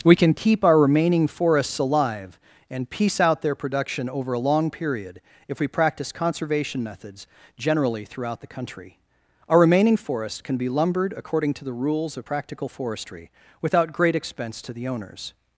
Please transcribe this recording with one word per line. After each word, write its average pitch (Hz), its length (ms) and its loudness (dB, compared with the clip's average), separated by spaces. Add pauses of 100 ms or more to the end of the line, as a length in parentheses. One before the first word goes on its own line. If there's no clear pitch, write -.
We 170 120 10
can 165 180 4
keep 220 320 2
our 160 140 8
remaining 156 480 4
forests 156 500 0
alive 127 640 -2 (300)
and 131 200 -8
piece - 300 -2
out 165 220 2
their 147 120 -2
production 135 560 -6
over 131 240 -6
a 120 60 -2
long 151 320 0
period 113 500 -6 (260)
if 143 120 -8
we 147 80 0
practice 156 440 0
conservation 151 680 -2
methods 104 460 -12 (300)
generally 123 480 0
throughout 117 360 -8
the - 60 -18
country. 95 500 -12 (500)
Our 165 120 8
remaining 190 380 6
forests 110 440 -6
can 131 160 -4
be 123 120 -4
lumbered 175 460 -2
according 151 400 -2
to 139 100 -16
the 131 80 -6
rules 151 440 -4
of 123 80 -12
practical 143 460 -8
forestry 107 640 -10 (300)
without 165 320 0
great 170 220 2
expense 120 480 -6
to - 100 -12
the 120 140 -8
owners. 107 460 -8 (240)